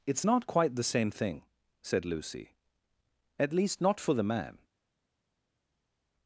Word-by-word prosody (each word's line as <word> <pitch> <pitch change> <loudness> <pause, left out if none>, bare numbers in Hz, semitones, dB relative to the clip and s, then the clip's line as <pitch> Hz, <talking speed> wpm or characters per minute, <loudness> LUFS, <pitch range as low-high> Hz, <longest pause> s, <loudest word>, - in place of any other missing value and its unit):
"It's 140 +4 -1
not 235 +4 +3
quite 165 -6 +2
the 120 - -1
same 115 -3 +1
thing," 100 - -5 0.4
said - - -1
Lucy; 80 -3 -7 0.8
"at 145 +2 +1
least, 185 0 +1
not 195 +3 +3
for 160 - +1
the 110 - +1
man." 110 +2 -3
135 Hz, 135 wpm, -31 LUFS, 110-175 Hz, 0.8 s, not